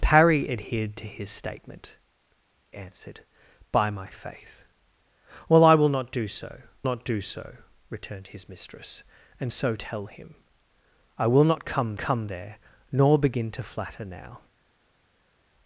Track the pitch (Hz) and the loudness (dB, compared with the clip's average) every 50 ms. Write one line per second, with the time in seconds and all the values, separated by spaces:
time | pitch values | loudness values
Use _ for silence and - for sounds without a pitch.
0 | - - 156 156 165 170 160 143 - - 127 110 - - 120 113 110 107 104 - | 4 8 8 8 8 8 4 2 0 -2 -4 -6 -4 -6 -4 -4 -4 -4 -6 -10
1 | - 101 - - 104 98 - - - 95 - - _ - - - - - - _ | -12 -12 -10 -8 -8 -8 -8 -8 -8 -10 -12 -12 _ -18 -18 -16 -18 -20 -20 _
2 | _ _ _ _ _ _ _ _ _ _ _ _ _ _ - 107 95 90 - - | _ _ _ _ _ _ _ _ _ _ _ _ _ _ -16 -14 -14 -14 -14 -14
3 | - - - - - _ _ _ _ _ _ _ - _ - 117 104 104 101 98 | -16 -14 -16 -18 -20 _ _ _ _ _ _ _ -12 _ 2 2 2 2 -2 -8
4 | 95 - - - - 95 - - - - - - _ _ _ _ _ _ _ _ | -12 -14 -16 -14 -14 -14 -14 -14 -20 -20 -20 -20 _ _ _ _ _ _ _ _
5 | _ _ _ _ _ _ - - - - 160 165 160 160 160 156 151 147 139 135 | _ _ _ _ _ _ -20 -20 2 6 8 10 10 10 8 8 6 4 2 0
6 | 127 - - 127 110 104 - - - - - - - - _ _ - 131 123 113 | -4 -4 -4 -4 -4 -4 -6 -8 -10 -12 -14 -16 -20 -20 _ _ -4 -4 -4 -2
7 | - - 117 104 98 - - - 90 - - - - _ _ _ _ _ - - | -4 -4 -4 -4 -4 -6 -10 -10 -12 -14 -18 -20 -20 _ _ _ _ _ -14 -12
8 | - - 107 95 95 - - 98 - - 95 - - - - - - - - - | -10 -12 -14 -14 -14 -14 -16 -16 -14 -14 -14 -14 -14 -14 -14 -14 -12 -12 -12 -12
9 | - _ _ - - _ _ - 143 123 - - - 123 113 104 - - - 107 | -14 _ _ -20 -20 _ _ -8 -6 -4 -4 -2 -2 -2 -2 -4 -8 -8 -8 -10
10 | 98 98 - - 110 - - _ _ _ _ _ _ _ _ _ _ _ _ _ | -10 -12 -14 -18 -20 -20 -20 _ _ _ _ _ _ _ _ _ _ _ _ _
11 | _ _ _ - 120 117 123 139 151 160 160 147 - - - 147 120 110 104 95 | _ _ _ -2 0 4 6 6 6 6 4 0 -2 -4 -2 -2 -2 -2 -4 -6
12 | - - 135 117 110 101 95 87 92 104 110 - _ - _ _ _ _ 135 131 | -2 -2 -2 -2 -2 -6 -8 -10 -10 -14 -16 -20 _ -20 _ _ _ _ 2 4
13 | 139 143 151 147 139 135 117 123 113 113 - - 107 - - - 98 - - - | 6 6 6 4 4 0 0 -2 -4 -4 -6 -10 -12 -10 -8 -8 -8 -8 -10 -12
14 | 110 95 87 87 - - 117 - _ _ _ _ _ _ _ _ _ _ _ _ | -12 -12 -12 -14 -16 -16 -18 -20 _ _ _ _ _ _ _ _ _ _ _ _
15 | _ _ _ _ _ _ _ _ _ _ _ _ _ | _ _ _ _ _ _ _ _ _ _ _ _ _